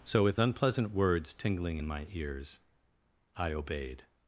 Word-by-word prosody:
So, 115 Hz, -3 st, +5 dB
with 100 Hz, +1 st, +4 dB
unpleasant 125 Hz, -1 st, +3 dB
words 90 Hz, -5 st, +2 dB
tingling 85 Hz, -6 st, -2 dB
in 75 Hz, 0 st, -5 dB
my 75 Hz, 0 st, -5 dB
ears, 70 Hz, -5 st, -7 dB, 0.8 s
I 85 Hz, -3 st, -1 dB
obeyed. 70 Hz, -3 st, -6 dB
85 Hz, 140 wpm, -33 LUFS, 75-105 Hz, 0.8 s, So